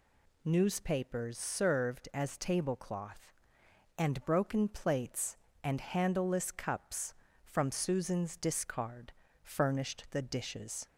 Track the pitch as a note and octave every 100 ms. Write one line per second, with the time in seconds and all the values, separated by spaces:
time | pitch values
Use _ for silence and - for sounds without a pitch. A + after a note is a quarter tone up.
0 | _ _ _ _ D#3 E3+ G3+ - - C#3+
1 | B2 A#2+ A#2 A#2 - - G3 C#3 B2 B2
2 | - C#3 C#3+ - - F3+ C#3+ B2 - G2+
3 | G#2 - - - _ _ - - _ -
4 | D#3+ C3 - E3 G3+ G#3+ G#3 - F3 C3+
5 | B2 - - - _ _ C#3+ C3+ - F3+
6 | F#3 F#3 F#3 F3+ - - - A#2+ _ -
7 | - - _ _ - - C3+ - - F#3
8 | F3 F3+ E3+ - E3 - - - A#2 A#2+
9 | B2 - _ _ - - C#3 C3+ C3+ -
10 | - C#3+ C3 C3 - A#2 G#2+ - -